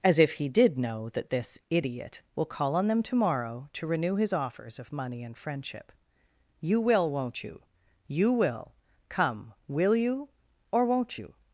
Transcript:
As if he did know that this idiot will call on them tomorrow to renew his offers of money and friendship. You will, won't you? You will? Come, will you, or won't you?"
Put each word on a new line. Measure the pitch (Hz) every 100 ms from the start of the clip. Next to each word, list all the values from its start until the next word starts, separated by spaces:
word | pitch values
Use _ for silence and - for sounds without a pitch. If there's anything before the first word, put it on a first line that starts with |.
As | 190 156
if | 151
he | - 143
did | 165 247 131
know | 123 110 113
that | - -
this | 127 - - _
idiot | 170 139 120 - - _
will | -
call | 156 - 143
on | 160 208
them | 220
tomorrow | 220 247 196 135 117 120 143
to | -
renew | 160 165 170
his | 196 214
offers | 170 131 - 113 -
of | 120
money | 147 127 120
and | 120 113
friendship. | - 139 135 104 - _ _ _ _ _ _ _
You | 156 226
will, | 226 214 165
won't | 143 127 -
you? | - - _ _ _ _ -
You | 143 214
will? | 247 165 113 - _ _ _ _
Come, | - 156 107 107 - -
will | 143 190
you, | 226 240 262 285 _ _ _ _
or | 233
won't | 247 254 240 -
you?" | 95 - _